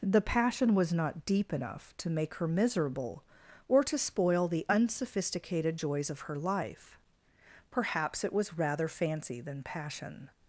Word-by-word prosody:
The 210 +1 +6
passion 240 +2 +3
was 185 -3 +4
not 165 -2 -1
deep 200 -2 +1
enough 130 -5 -6
to 175 - -4
make 155 -1 -2
her 170 - -2
miserable, 160 - 0 0.4
or 270 +3 +7
to 295 +2 0
spoil 180 -8 +3
the 165 -2 -2
unsophisticated 195 -7 +1
joys 145 -2 -2
of 145 - -8
her 150 - -7
life. 190 +6 -4 0.7
Perhaps 160 -11 -1
it - - -1
was 200 -5 -1
rather 160 0 +1
fancy 155 -8 -3
than 140 +1 -9
passion. 150 0 -8
170 Hz, 150 wpm, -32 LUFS, 155-200 Hz, 0.7 s, or